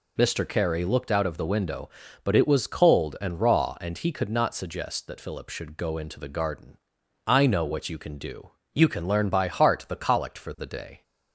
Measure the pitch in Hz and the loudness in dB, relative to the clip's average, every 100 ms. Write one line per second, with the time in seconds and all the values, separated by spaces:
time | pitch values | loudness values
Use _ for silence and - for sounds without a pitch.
0 | _ - 120 - 90 113 92 82 90 120 | _ 0 2 2 -2 0 0 0 0 0
1 | - 104 95 80 82 107 87 67 - - | 2 0 0 -2 -2 0 -2 -6 -10 -16
2 | - - - 107 135 139 - - 175 107 | -20 -6 2 4 4 2 0 4 6 6
3 | 78 - 98 85 117 82 65 67 87 85 | 2 -4 -6 0 2 4 2 -4 -8 -4
4 | 170 - 101 117 117 - 90 87 76 - | -4 -2 -2 0 -2 -4 -8 -6 -6 -8
5 | - - - 76 - - 78 78 82 80 | -10 -10 -8 -10 -10 -10 -10 -6 -4 -4
6 | 78 - 71 71 80 76 - - _ _ | -6 -10 -8 -4 -4 -4 -14 -20 _ _
7 | _ _ - 127 139 95 78 76 - 80 | _ _ 2 4 6 2 0 -4 -6 -8
8 | 78 71 73 57 - _ _ - 160 90 | -8 -8 -10 -10 -16 _ _ 2 2 2
9 | 85 104 104 95 92 - 151 87 - - | 0 2 2 2 0 4 4 4 -4 -6
10 | - 110 69 - - - 76 64 - - | 0 0 0 -10 -12 -10 -10 -10 -12 -18
11 | _ _ _ | _ _ _